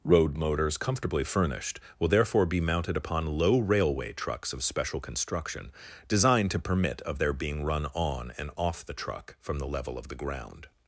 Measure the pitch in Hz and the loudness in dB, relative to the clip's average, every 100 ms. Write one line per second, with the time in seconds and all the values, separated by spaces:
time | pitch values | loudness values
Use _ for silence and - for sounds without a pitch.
0 | - 85 78 73 78 76 78 - - 131 | 8 6 6 2 0 2 0 -2 -4 -2
1 | - 73 67 101 82 58 - - - - | -2 -2 0 0 0 0 -8 -10 -16 -2
2 | 85 101 113 110 87 90 82 85 85 78 | 4 4 4 2 2 2 2 0 0 -4
3 | - 80 80 76 85 127 98 104 82 65 | -2 -2 -2 2 4 4 4 4 2 0
4 | 60 - - 58 - 65 - - 69 71 | -6 -6 -6 -6 -8 -6 -4 -2 -4 -4
5 | 62 57 - 87 - - 60 - - - | -6 -6 -4 -4 -4 -10 -12 -16 -20 -20
6 | - 104 127 120 98 85 90 92 87 - | 0 4 6 6 4 0 2 2 2 0
7 | - 73 76 69 76 73 73 76 73 80 | -6 0 0 0 -4 -2 -2 0 -2 -2
8 | 80 65 62 58 73 - 87 85 - 71 | -2 -2 -6 -8 -10 -2 -2 -2 -10 -8
9 | - 50 - - - 73 67 69 62 62 | -8 -8 -14 -14 -6 -4 -2 -4 -4 -8
10 | 62 62 69 67 55 - - _ | -10 -8 -6 -6 -10 -16 -20 _